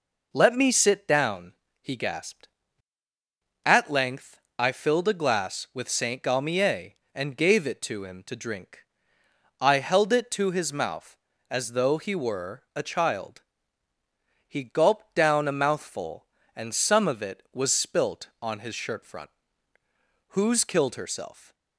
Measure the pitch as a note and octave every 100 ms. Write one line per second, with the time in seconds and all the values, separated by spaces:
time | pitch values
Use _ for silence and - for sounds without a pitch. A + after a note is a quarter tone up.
0 | _ _ _ C#3 G#3 A#3+ C4+ - G3+ F#3+
1 | - D3 B2+ F#2+ F2 _ _ _ - B2
2 | G#2 E2 - - - _ _ _ _ _
3 | _ _ _ _ _ _ C#3+ A3 A#3 C#3+
4 | B2+ C3+ - - _ - B2 - D3+ D#3
5 | F#3+ F#3 D3 A2 F#2 - - C3 A#2+ -
6 | A#2+ B2+ C3+ C3 D3 F3+ G3 G2+ E2+ _
7 | _ - C#3+ B2+ E3 G#3+ C#3 G#2 - G#2+
8 | F#2+ F#2 - B2 A#2+ G2 - - _ _
9 | _ _ _ _ _ _ C3 C#3 C3+ F#3
10 | G#3 B3 A#3 - G3 F#3 D#3 C#3+ A2+ D#2
11 | - _ _ _ _ B2+ A2+ A#2+ C3 D#3
12 | G#3 F#3+ A#2+ G2 F2+ A#2+ _ D3 - -
13 | E3 G2+ F2+ - _ _ _ _ _ _
14 | _ _ _ _ _ D3 B2 - E3 G#3+
15 | _ - D#3 D3+ D3 C#3 C#3+ D3+ - G#2+
16 | E2 D#2+ _ _ _ - A2+ - - G#3
17 | F#3+ A2+ G2+ - _ B2 C3 - - F3
18 | A#2+ E2+ - _ A2+ G#2 A#2 - - G#2+
19 | - F2 D2 _ _ _ _ _ _ _
20 | _ _ _ F#3+ G#3+ A#3+ - F3+ C3+ A#2+
21 | F2+ - - - - _ _